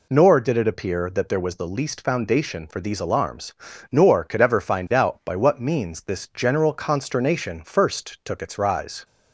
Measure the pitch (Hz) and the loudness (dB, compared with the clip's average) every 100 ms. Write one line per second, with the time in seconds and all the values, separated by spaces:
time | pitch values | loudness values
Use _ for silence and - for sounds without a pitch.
0 | _ 135 185 147 123 117 110 - 98 87 | _ 6 8 6 4 2 0 -2 -4 -2
1 | 87 95 92 98 90 - 87 101 147 - | -2 -2 -2 -2 -2 -6 -8 -6 -6 -6
2 | - 127 110 127 - 85 78 101 98 98 | -4 -4 0 0 0 -10 -10 -8 -6 -6
3 | 87 123 82 60 - _ - - - 127 | -2 -2 -2 -6 -18 _ -20 -20 -2 4
4 | 185 98 82 107 120 113 - 95 92 127 | 6 4 0 2 4 4 0 -4 0 2
5 | 101 - - 92 131 139 123 160 90 82 | 2 -2 -8 0 0 0 -4 -4 -4 -10
6 | - 92 - - 123 147 156 147 - 143 | -8 -8 -8 -4 -2 2 0 -2 -2 -2
7 | - 127 131 170 - 85 - - 190 - | -2 -2 0 -2 -6 -12 -2 0 0 -2
8 | - - - 92 - - 101 90 73 - | -12 -16 -10 -8 -8 -2 0 0 -6 -14
9 | - _ _ | -18 _ _